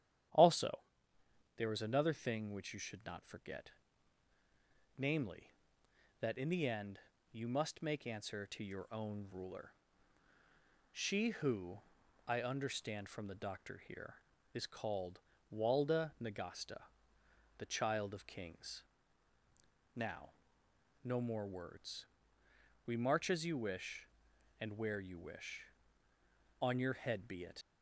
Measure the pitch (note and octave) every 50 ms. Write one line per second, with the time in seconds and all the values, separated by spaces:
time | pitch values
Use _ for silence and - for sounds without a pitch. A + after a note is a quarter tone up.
0 | _ _ _ _ _ _ - D3+ E3 E3+ D#3+ - - - - - - _ _ _
1 | _ _ _ - - - - - _ _ _ - A2+ A2 G#2+ G#2 A2 G#2+ B2 C#3
2 | D3+ E3 D3 - - C3 A2+ A2 G#2+ G#2 G2+ G2 F#2+ - - G2+ - - - G2
3 | - F2+ F2 - - - - - _ - D2 - - - - - _ _ _ _
4 | _ _ _ _ _ _ _ _ _ _ _ _ _ _ - - - _ _ -
5 | C3 C#3 D#3 D#3+ B2+ F#2+ E2 - - - - _ _ _ _ _ _ _ _ -
6 | - - _ _ - A2+ A2 B2 C3 D#3 F3+ F3+ D#3 B2 A2+ G#2+ G2+ G2+ G2 -
7 | - - _ _ _ _ - A2+ A2+ A#2+ B2 C#3 D#3 - - - E3 D#3 D3+ C#3
8 | - A#2+ A2+ G#2+ - - - G#2 G2+ - - - G#2+ G2 G2 F#2+ - - - A2
9 | A2 G#2+ G#2 G#2 G2+ F#2+ F#2+ F#2 F#2 F#2 F#2+ G2 - - - _ _ _ _ _
10 | - _ _ _ _ - - - - - - - - - - _ _ _ - -
11 | - - G3 G3+ A3 A#3+ G#3+ - D3+ C#3 A#2 G2 F2+ F2 F#2+ G#2+ - - - -
12 | - - _ - _ - A#2+ A#2+ A#2+ B2 C3+ C#3 C#3 C3+ - - - A2+ G#2+ G#2
13 | G2+ - - - G#2+ G2 F#2+ G2+ - G2+ F#2+ - - - G2 F#2 - - - -
14 | - - - - _ _ _ _ _ - - A#2+ - - - - - A2 G#2 F#2+
15 | F#2 F2+ F#2 - _ - - _ _ _ G#2+ G#2+ A2 A#2 B2+ C#3+ D3 C#3+ D#3+ D#3+
16 | D#3+ D#3 - - A#2 A2 G2+ G2+ F#2+ F2+ - - - - - - - - - _
17 | _ _ - - _ - - - - - _ - G#2 - - - B2 A2 A2 G#2+
18 | G#2 G2+ G2+ F#2+ - - - - F2+ E2 D#2+ - - - - - - _ _ _
19 | _ _ _ _ _ _ _ _ _ _ _ - - _ _ _ _ _ _ A#2+
20 | A2+ G#2 E2+ - - - - - _ _ _ _ _ _ _ _ _ _ _ _
21 | - A#2+ B2 B2 B2 A#2+ A2+ G#2+ G#2 G2+ F#2 F#2 F2 - - - - - - -
22 | - - _ _ _ _ _ _ _ - - - - - - - _ - A#2 A#2
23 | A#2+ C3 D3 E3 - - F#3 D#3+ D#3+ E3+ D#3+ C3 A2+ G2+ F#2 F#2 - - - -
24 | - - _ _ _ _ _ _ - _ _ - A#2 G#2+ G#2 G#2+ A2+ G#2+ G#2 G2+
25 | F#2+ F#2 F2+ E2+ F2 F#2 - - - - - - - - - - - - _ _
26 | _ _ _ _ _ _ _ _ _ - _ _ C3 B2 B2 B2+ B2+ C3 B2+ -
27 | - C3 A2+ G2 G2+ A#2 G2 F2 F2 E2+ - - - _ _ _